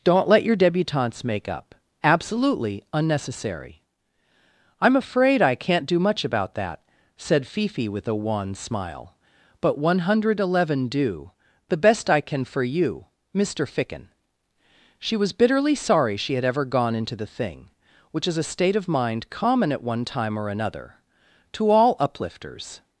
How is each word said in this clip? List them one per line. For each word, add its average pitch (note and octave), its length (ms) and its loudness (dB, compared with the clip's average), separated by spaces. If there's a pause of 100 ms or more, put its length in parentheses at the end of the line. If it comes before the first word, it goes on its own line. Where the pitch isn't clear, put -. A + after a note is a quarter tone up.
Don't F3+ 240 4
let G#3 160 6
your A3+ 120 2
debutantes E3+ 680 0
make G#2+ 240 -4
up. E2+ 280 -10 (280)
Absolutely E3 880 0
unnecessary." B2 920 -4 (960)
"I'm A#3+ 140 6
afraid B3+ 480 4
I C3 100 4
can't F3 320 0
do F3 140 0
much G#3 260 0
about G#2+ 300 -2
that," F2+ 260 -6 (360)
said D3 280 0
Fifi F#3+ 420 -4
with G2+ 200 -6
a A2 80 0
wan G#2 400 -4
smile, F2 600 -10 (460)
"but C#3+ 160 2
one E3+ 220 2
hundred G#3 400 0
eleven F3 480 0
do A2 420 -2 (400)
the F3 80 0
best G#3+ 320 2
I D3+ 100 4
can C3+ 260 -4
for C3 180 -4
you, B2 420 -2 (260)
Mister F#3+ 360 -2
Ficken." - 400 -6 (920)
She - 180 -4
was G3+ 180 0
bitterly C4+ 420 4
sorry C3+ 420 2
she - 160 -4
had B2+ 120 0
ever C3 200 0
gone B2 300 0
into A2+ 200 -4
the G#2 120 -8
thing, C#2+ 420 -8 (400)
which D#3+ 180 -4
is E3 120 -2
a - 140 -4
state F#3 220 0
of G3+ 120 -2
mind A#2+ 420 -2
common A3+ 420 0
at B2+ 120 -4
one A#2 200 -2
time A2 320 -4
or G#2+ 140 -6
another G2 460 -6 (580)
to G#3+ 160 0
all A3 300 6
uplifters. - 840 -6 (200)